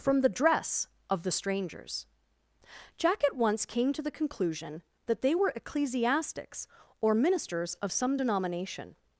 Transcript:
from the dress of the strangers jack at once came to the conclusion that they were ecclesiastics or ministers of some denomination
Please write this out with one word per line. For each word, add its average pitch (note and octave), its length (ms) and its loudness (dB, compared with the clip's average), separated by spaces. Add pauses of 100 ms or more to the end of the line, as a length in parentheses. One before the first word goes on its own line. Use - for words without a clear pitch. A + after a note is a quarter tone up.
from C4+ 200 4
the B3+ 80 4
dress - 580 2 (240)
of F#3 100 0
the F3+ 100 -2
strangers - 760 -4 (920)
jack F#4+ 260 2
at C#4+ 140 2
once A3+ 300 2
came B3+ 260 0
to C#4 100 -4
the C#4+ 80 -4
conclusion E3 720 -4 (260)
that A3+ 120 0
they C#4+ 160 2
were F#4+ 220 2
ecclesiastics C4 1120 -2 (320)
or A3 160 4
ministers A3+ 640 0
of G3+ 100 -4
some C4 240 0
denomination F#3 840 -2 (240)